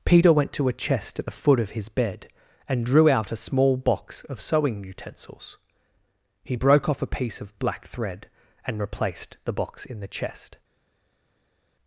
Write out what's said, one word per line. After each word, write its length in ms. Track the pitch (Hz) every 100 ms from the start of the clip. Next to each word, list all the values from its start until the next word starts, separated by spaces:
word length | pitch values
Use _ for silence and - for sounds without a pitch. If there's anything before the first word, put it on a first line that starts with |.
Peter 280 | - 175 175
went 180 | 151 143
to 140 | - 131
a 60 |
chest 460 | - - 127 - -
at 80 |
the 60 | -
foot 280 | - - 123
of 120 | 107
his 180 | 113 101
bed 380 | - 113 98 - _ _ _ -
and 180 | 127
drew 240 | 120 143 156
out 220 | 127 104
a 60 | 110
small 400 | - 131 135 131
box 460 | 127 104 - -
of 160 | - 127
sewing 420 | - 156 147 104
utensils. 760 | 95 - - - - - - - _ _ _ _ _ _ _ _
He 120 | -
broke 340 | 123 131 143 -
off 140 | 143
a 60 | 131
piece 340 | - 120 -
of 160 | 101 _
black 280 | 120 - -
thread 420 | - 107 92 - _ _ _ -
and 140 | 107
replaced 580 | 101 - 104 - - -
the 80 | -
box 340 | 110 92 - -
in 140 | 110
the 80 | 98
chest. 500 | - - - - - _ _ _ _ _ _ _ _ _ _ _ _